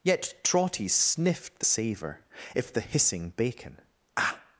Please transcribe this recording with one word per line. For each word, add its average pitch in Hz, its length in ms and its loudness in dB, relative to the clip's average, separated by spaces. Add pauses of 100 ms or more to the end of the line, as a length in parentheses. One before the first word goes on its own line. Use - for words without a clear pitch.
Yet - 400 0
Trotty 180 440 2
sniffed - 720 2
the - 80 0
savour 101 640 -2 (280)
if - 160 0
the 110 120 0
hissing 87 480 0
bacon, - 500 -4 (380)
ah! - 240 -2 (180)